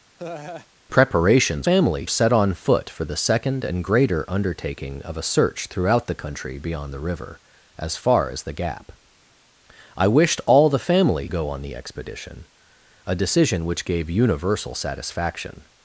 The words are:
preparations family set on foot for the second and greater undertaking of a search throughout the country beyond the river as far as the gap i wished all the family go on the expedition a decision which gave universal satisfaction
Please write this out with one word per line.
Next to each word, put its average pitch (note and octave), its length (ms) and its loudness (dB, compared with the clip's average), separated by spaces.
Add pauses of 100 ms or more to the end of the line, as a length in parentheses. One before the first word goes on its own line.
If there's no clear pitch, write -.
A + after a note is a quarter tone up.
(920)
preparations F#2+ 760 4
family C3+ 440 2
set A#2 240 2
on G2+ 220 4
foot - 360 0
for - 140 -6
the D#2 100 -6
second B2+ 480 -2
and F2 220 -4
greater G#2 420 2
undertaking D#2+ 760 -4
of E2 140 -10
a E2 60 -6
search - 460 0
throughout G2+ 400 0
the E2+ 60 -2
country C#2+ 440 -8
beyond D2 340 -6
the C#2 60 -10
river E2 400 -8 (400)
as D#2+ 160 -6
far F#2 360 2
as - 120 -10
the D#2 100 -8
gap D#2 380 -6 (1040)
i G2 120 4
wished D3+ 360 4
all C#3+ 240 6
the C3+ 180 0
family A#2 420 2
go D#2+ 220 -2
on C#2+ 140 -6
the C2+ 120 -8
expedition - 720 -12 (600)
a F#2+ 80 0
decision F#2 500 2
which E2+ 200 -4
gave E2 260 -2
universal F#2+ 640 0
satisfaction - 880 -6 (220)